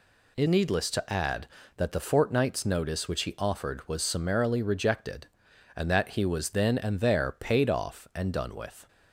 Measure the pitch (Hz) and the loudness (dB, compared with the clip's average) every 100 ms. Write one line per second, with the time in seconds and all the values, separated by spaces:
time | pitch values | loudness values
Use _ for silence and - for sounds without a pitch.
0 | _ _ _ - 151 185 175 87 - - | _ _ _ -2 4 4 4 0 0 -4
1 | - 98 76 60 - - - - 87 87 | -2 -2 0 -2 -10 -20 -20 -4 -2 -2
2 | - 139 151 120 131 - 104 87 78 80 | 2 2 4 2 0 -2 0 0 0 -4
3 | - 85 - - 101 98 71 67 - 80 | -4 -4 -4 -2 -2 -2 -6 -8 -6 -4
4 | - 85 85 104 120 120 104 98 110 110 | -2 -2 0 0 2 0 0 0 0 0
5 | - - - _ _ - - - 82 92 | -6 -12 -16 _ _ -20 -16 -4 2 2
6 | - - 95 82 78 101 104 123 107 98 | 2 0 0 0 -2 0 2 2 -2 0
7 | 120 92 67 - - 135 139 69 50 - | 2 2 0 -4 0 2 4 0 -4 -12
8 | - - 95 80 62 52 58 - - _ | -12 -4 -2 -2 -4 -8 -14 -16 -20 _
9 | _ | _